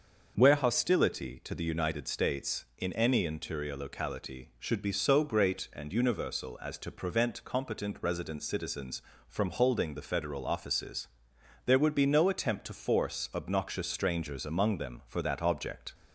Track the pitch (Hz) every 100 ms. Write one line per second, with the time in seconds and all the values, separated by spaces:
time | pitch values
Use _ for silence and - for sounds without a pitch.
0 | _ _ - - 131 143 127 - - 180
1 | 101 - 64 62 - 80 82 80 80 76
2 | 71 - 87 69 - - - _ 92 90
3 | 117 127 85 78 - 80 73 69 69 -
4 | 76 69 - 65 65 _ - 107 101 95
5 | - 139 143 107 95 95 - - 76 98
6 | 123 87 69 - 64 62 71 - - -
7 | 90 98 120 - - 127 139 107 104 -
8 | 87 87 82 76 - 104 80 71 65 -
9 | - - - - 95 - 127 107 82 71
10 | - 87 76 69 65 85 - - 60 -
11 | - _ _ _ - - - 131 151 147
12 | 139 147 185 190 127 104 - 107 - 107
13 | 69 - - 90 80 95 87 - 85 -
14 | 95 85 80 69 76 85 110 87 67 60
15 | - 87 78 69 85 76 - - - -
16 | -